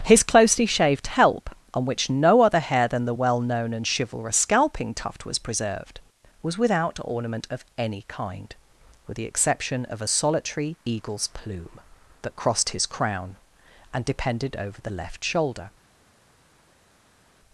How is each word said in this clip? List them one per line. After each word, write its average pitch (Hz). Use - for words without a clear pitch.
His 220
closely 233
shaved 147
help, -
on 127
which 127
no 160
other 202
hair 123
than 120
the 120
well 123
known 117
and 113
chivalrous 113
scalping 214
tuft -
was -
preserved, 107
was 165
without 190
ornament 117
of 127
any 107
kind, 101
with -
the 113
exception -
of 110
a 107
solitary 151
eagle's 110
plume, -
that -
crossed -
his -
crown, 95
and 123
depended 127
over 98
the 113
left 85
shoulder. 131